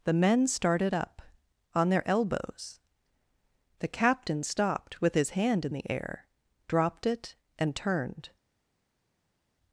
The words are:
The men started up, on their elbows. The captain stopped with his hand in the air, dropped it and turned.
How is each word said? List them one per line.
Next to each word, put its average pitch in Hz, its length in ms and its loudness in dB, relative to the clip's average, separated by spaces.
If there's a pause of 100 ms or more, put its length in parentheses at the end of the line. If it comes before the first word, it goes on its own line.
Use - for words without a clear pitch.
The 165 100 0
men 208 340 4
started 185 480 0
up, - 260 -6 (540)
on 170 140 4
their 190 180 2
elbows. - 720 -2 (1000)
The 170 80 -6
captain 208 560 0
stopped - 600 -4
with 170 120 2
his 147 160 2
hand 196 360 0
in 143 80 -4
the 135 180 -8
air, - 380 -6 (400)
dropped 165 360 0
it 233 300 -4 (240)
and 151 160 0
turned. - 560 -4 (1400)